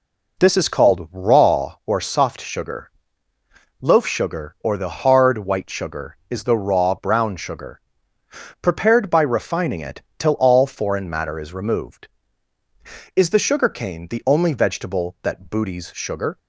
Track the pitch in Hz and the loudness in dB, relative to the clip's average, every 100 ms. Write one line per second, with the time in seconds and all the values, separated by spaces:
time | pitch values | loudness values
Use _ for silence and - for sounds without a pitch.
0 | _ _ _ _ - 196 - - 110 92 | _ _ _ _ 4 4 -2 4 4 4
1 | 78 92 92 143 110 76 73 - - 98 | -4 -6 4 6 6 2 -2 -10 -4 -4
2 | - - 123 - - - 80 64 - _ | -2 0 -2 -2 -10 -8 -8 -10 -12 _
3 | _ _ _ _ _ _ _ _ 131 214 | _ _ _ _ _ _ _ _ 4 4
4 | - - 95 80 76 _ 110 101 92 - | 4 -4 -4 -4 -10 _ -4 -2 -4 -2
5 | 131 131 131 113 98 95 - - 85 76 | 4 6 4 2 -2 -4 -4 -10 -8 -8
6 | 69 _ _ 113 - 117 98 92 90 95 | -12 _ _ -8 0 0 2 2 2 0
7 | 95 113 110 92 - 78 65 - _ _ | 0 0 0 -6 -10 -10 -12 -16 _ _
8 | _ _ _ - - - 180 - 214 233 | _ _ _ -20 -20 -2 -2 0 2 2
9 | 196 165 147 113 - 170 170 87 71 - | 2 2 2 -2 -2 -4 -4 -4 -8 -12
10 | _ _ 156 151 127 123 131 - 101 98 | _ _ -2 2 4 4 2 -2 -4 -2
11 | 92 80 78 78 76 92 104 101 62 _ | -4 -4 -4 -6 -8 -6 -4 -4 -4 _
12 | - _ _ _ _ _ _ _ - - | -20 _ _ _ _ _ _ _ -20 -20
13 | - - 170 214 - 277 247 - 110 82 | -2 0 2 2 0 0 0 -2 -8 -8
14 | 87 117 - 151 175 131 101 - 95 92 | -8 -4 0 2 0 0 0 -2 -6 -4
15 | 87 - 98 - 101 110 101 90 85 - | -4 -6 -6 -6 -6 -4 -4 -6 -10 -12
16 | - 80 120 190 | -10 -6 -6 -6